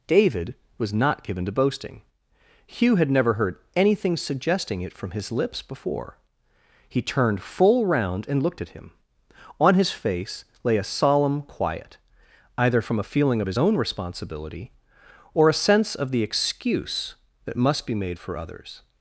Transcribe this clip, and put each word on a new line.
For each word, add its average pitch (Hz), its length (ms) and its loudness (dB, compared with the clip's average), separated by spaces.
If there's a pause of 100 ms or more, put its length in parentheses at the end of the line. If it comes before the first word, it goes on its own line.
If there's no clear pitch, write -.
David 127 480 2 (220)
was 104 160 -2
not 127 300 0
given 90 220 -4
to 98 60 -2
boasting. 135 520 -2 (640)
Hugh 240 300 2
had 160 160 2
never 127 220 4
heard 101 260 -2 (160)
anything 190 420 2
suggesting 139 640 -4
it 90 120 -8
from 95 180 -10
his 101 200 -6
lips 123 300 -4
before. - 560 -8 (720)
He - 140 -2
turned 110 400 0
full 220 440 2
round 107 420 0
and 139 140 0
looked 170 200 -2
at 90 100 -8
him. - 200 -18 (680)
On 180 160 6
his 185 160 2
face - 540 -4 (180)
lay 117 140 2
a 95 60 0
solemn 143 600 2
quiet, - 540 -6 (600)
either 123 240 4
from 107 180 -2
a - 120 -6
feeling 135 300 2
of 98 60 0
his 95 140 -2
own 190 200 2
responsibility, 82 960 -6 (600)
or 160 140 6
a - 140 0
sense 208 320 4
of 135 160 -4
the 120 120 0
excuse - 920 -4 (300)
that - 120 -8
must 135 300 0
be 120 80 -4
made 92 240 -4
for 85 180 -10
others. - 460 -14 (180)